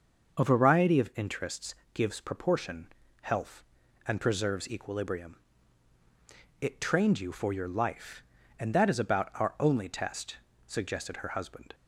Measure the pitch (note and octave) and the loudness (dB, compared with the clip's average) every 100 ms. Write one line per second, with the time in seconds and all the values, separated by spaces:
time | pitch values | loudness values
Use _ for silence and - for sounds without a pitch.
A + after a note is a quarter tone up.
0 | _ _ _ - C3 B2 C3 E3 F3+ D#3 | _ _ _ -2 4 6 8 6 6 4
1 | A2+ - G#2 - F2 - - - _ - | 2 -4 -6 -4 -8 -8 -12 -14 _ -2
2 | A2 - - F#2 - F3 - E2+ E2+ - | -2 -2 -8 -4 0 0 -2 -12 -14 -20
3 | - _ - G#2 - - _ _ _ _ | -20 _ -2 -2 -2 -16 _ _ _ _
4 | - G#2 B2+ F#2+ G#2 G2 - G#2+ - G2+ | -4 0 0 2 0 -2 -6 -10 -6 -4
5 | F#2+ F2+ E2+ - _ _ _ _ _ _ | -2 -4 -6 -20 _ _ _ _ _ _
6 | _ _ - - - _ C3+ - - E3 | _ _ -20 -20 -20 _ -6 -4 0 4
7 | G#3+ D3 F#2 - G#2 G2 F2+ F#2+ A#2 - | 4 2 0 -4 -2 -2 -4 0 -2 -2
8 | - - _ _ _ - A2+ B2 G#3+ B2 | -16 -18 _ _ _ -8 0 4 4 2
9 | G#2 G2 - - A2 - D3+ C3 F#2 - | 2 2 0 -2 -2 2 2 2 -2 -6
10 | F#2+ - - - _ _ _ - F#2+ F#2+ | -6 -6 -12 -16 _ _ _ -6 -4 -6
11 | - F2+ - - F2 - - - | -6 -10 -6 -6 -8 -14 -20 -20